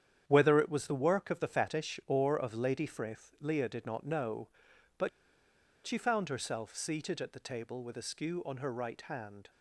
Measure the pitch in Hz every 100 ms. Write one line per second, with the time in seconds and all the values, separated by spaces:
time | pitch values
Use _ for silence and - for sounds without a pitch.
0 | _ _ _ 143 143 151 151 147 - 139
1 | 151 190 - 170 151 143 104 156 - -
2 | - 135 135 151 123 113 131 135 151 -
3 | 110 107 - - 147 156 117 120 120 113
4 | 143 160 117 113 110 _ - - _ _
5 | 196 _ _ _ _ _ _ _ - 233
6 | 240 220 165 127 - 117 107 - - 156
7 | - 165 131 - - 123 117 127 120 117
8 | - - 156 175 156 127 139 120 117 -
9 | - 139 104 101 - _